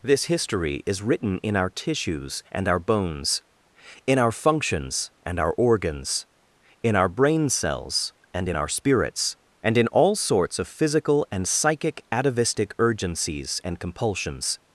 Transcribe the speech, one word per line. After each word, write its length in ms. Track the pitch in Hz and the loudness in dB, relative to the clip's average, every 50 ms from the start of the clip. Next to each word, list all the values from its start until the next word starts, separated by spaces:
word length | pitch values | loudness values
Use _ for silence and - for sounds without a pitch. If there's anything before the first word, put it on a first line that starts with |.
| - | 4
This 220 | 120 143 135 - | 4 2 2 4
history 560 | - 170 160 - - 117 95 85 76 71 - - | 0 0 -2 0 -2 -2 0 0 0 -2 -2 -2
is 160 | - 101 95 101 | -2 -2 -2 0
written 340 | 113 151 - - 104 92 - - | 0 0 0 0 -2 -2 -2 -2
in 120 | 107 104 | 0 0
our 140 | 98 92 92 | 0 0 0
tissues 720 | _ - - 165 156 - - 101 82 71 69 67 - - _ _ | _ -6 -4 -4 -4 -2 -2 -4 -4 -4 -6 -8 -10 -12 _ _
and 160 | - - 95 | -6 -2 0
our 120 | 92 90 90 | 2 0 2
bones, 640 | 87 - 110 104 95 87 78 71 71 - - - _ _ _ _ _ _ _ _ - - - - _ | 2 0 0 2 0 -2 -4 -4 -4 -4 -4 -4 _ _ _ _ _ _ _ _ -20 -20 -20 -8 _
in 100 | - 135 | 0 2
our 140 | 131 120 117 | 4 2 2
functions 800 | 110 - - 156 156 156 - - 110 80 69 65 - - - - _ _ | 0 2 2 2 2 2 0 -2 -2 -4 -4 -4 -6 -6 -8 -8 _ _
and 180 | _ 87 90 85 | _ -6 -2 0
our 140 | 80 82 - | 0 0 2
organs, 720 | - 120 120 113 101 95 85 73 69 65 - - - - _ _ _ _ _ _ _ _ _ _ _ | 2 4 4 4 2 2 -4 -4 -4 -6 -6 -6 -6 -6 _ _ _ _ _ _ _ _ _ _ _
in 140 | - 117 104 | 0 2 4
our 120 | 95 92 | 4 4
brain 420 | 92 85 113 135 147 160 160 156 135 | 2 4 4 4 4 4 2 2 0
cells 600 | - - - 82 69 62 62 - - - - - _ _ _ _ - | 0 0 0 -2 -2 -4 -6 -4 -4 -4 -4 -4 _ _ _ _ -6
and 160 | 90 92 | -4 -2
in 80 | 90 85 | -2 0
our 140 | 76 73 | -2 -2
spirits, 680 | 73 - - _ 139 139 107 80 - _ - - - - _ _ _ _ _ - | -2 -4 -2 _ 2 4 4 2 0 _ -4 -4 -4 -6 _ _ _ _ _ -2
and 120 | 110 113 | 2 4
in 120 | 120 113 | 4 2
all 260 | 113 - 120 151 190 214 | 4 4 4 4 4 2
sorts 460 | - - - 135 98 85 - - - | 0 0 2 2 2 2 2 -2 -6
of 80 | 90 | -6
physical 580 | - - - 156 151 151 160 - - 147 143 - _ | -6 -2 -2 0 2 2 0 2 2 2 2 0 _
and 160 | - 95 92 | -4 -4 -2
psychic 560 | - - - - 151 160 147 - 160 - - _ _ | -2 -2 0 0 0 0 0 -4 -6 -6 -6 _ _
atavistic 640 | 113 120 131 143 120 120 117 - - - 104 - - | -2 0 0 0 2 2 0 0 0 -2 -4 -4 0
urgencies 840 | - 117 117 117 101 - 90 82 - - - 78 71 67 - - - - | 2 2 2 2 0 -2 -4 -4 -4 -4 -6 -6 -6 -6 -8 -8 -6 -6
and 160 | 90 85 - | -6 -6 -6
compulsions. 800 | - 90 85 - 127 110 95 - - 85 69 67 - - - - _ _ | -8 -10 -6 -2 -2 -2 -2 -2 -6 -8 -8 -6 -6 -6 -6 -8 _ _